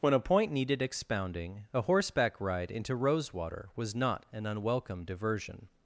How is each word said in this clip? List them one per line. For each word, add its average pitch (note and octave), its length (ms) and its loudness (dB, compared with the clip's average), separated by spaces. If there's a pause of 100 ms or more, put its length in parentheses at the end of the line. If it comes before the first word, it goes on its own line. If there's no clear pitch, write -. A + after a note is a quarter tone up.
When C#3+ 140 6
a C3 40 6
point F#3+ 320 4
needed C3+ 300 2
expounding, F#2+ 840 -4 (100)
a B2 80 2
horseback D#3+ 580 2
ride F#2 300 0
into A2+ 240 -4
Rosewater A#2+ 800 -2
was A2 180 -4
not B2 400 0
an G#2+ 140 -6
unwelcome G#2 580 -2
diversion. G2 640 -4 (180)